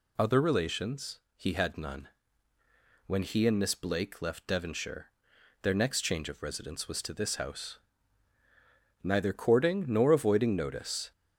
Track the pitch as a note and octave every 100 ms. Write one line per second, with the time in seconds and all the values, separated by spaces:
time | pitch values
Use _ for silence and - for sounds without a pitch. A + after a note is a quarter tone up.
0 | _ - A2 B2+ E3 A2+ D#2+ - G2 C#3
1 | - - _ _ F#2+ F2 F2 - D2+ C2+
2 | C2 _ _ _ _ _ _ _ _ _
3 | - F#2+ F2+ A2 A2+ G#2+ F#2+ - F2+ F2
4 | G2+ - E2+ - - F#2 F2 D#2 C2+ -
5 | - _ _ _ _ _ G2+ F#2+ B2+ -
6 | - E2 D#2 C#2+ D2 - - D#2 - -
7 | - - G#2 - C#2 C#2 - - _ _
8 | _ _ _ _ _ _ _ _ _ _
9 | F2 G2+ G2 - - A#2 E3 G3 D3 A2
10 | B2+ D#3 G#2+ G#2 A#2+ F#2 C#2+ C2 - -
11 | - _ _